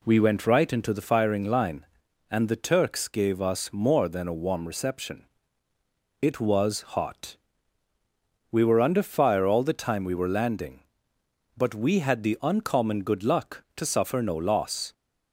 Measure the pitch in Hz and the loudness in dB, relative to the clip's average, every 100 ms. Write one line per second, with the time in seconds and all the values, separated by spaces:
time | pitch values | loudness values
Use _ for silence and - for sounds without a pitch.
0 | - 110 107 104 113 123 165 123 104 101 | 6 6 6 2 4 4 4 -2 -4 -6
1 | - 113 110 104 101 123 98 73 - _ | 0 2 2 0 0 0 -2 -6 -14 _
2 | _ _ _ 110 110 113 - 180 139 - | _ _ _ -2 -2 -2 0 0 0 -4
3 | - 107 98 92 95 92 - 101 113 151 | -6 -2 -2 0 -2 -4 -6 -2 2 2
4 | 90 87 87 82 87 90 85 - 135 - | 0 -4 -6 -4 -4 -4 -6 -6 -6 -6
5 | - - _ _ _ _ _ _ _ _ | -12 -14 _ _ _ _ _ _ _ _
6 | _ _ 143 - 107 101 104 104 - - | _ _ -2 0 2 2 2 -2 -4 -4
7 | 78 - - - _ _ _ _ _ _ | -4 -8 -20 -20 _ _ _ _ _ _
8 | _ _ _ _ _ 113 117 113 127 185 | _ _ _ _ _ 2 6 6 4 2
9 | 196 - 135 98 95 110 139 - - 107 | -2 2 4 4 4 2 2 -4 -4 -4
10 | 92 87 90 101 120 104 73 65 _ _ | -2 -2 -2 0 -2 -4 -8 -12 _ _
11 | _ _ _ _ _ - 123 110 123 202 | _ _ _ _ _ -2 -2 0 0 0
12 | 135 120 107 107 143 208 - 135 113 107 | 0 0 0 -2 -2 -2 0 0 0 -2
13 | 95 101 110 160 - - _ - 156 113 | -2 -2 0 -2 -4 -20 _ -10 -2 -2
14 | 95 127 110 80 90 104 - - - _ | -2 -2 -2 -2 0 0 -2 -8 -10 _
15 | _ _ _ | _ _ _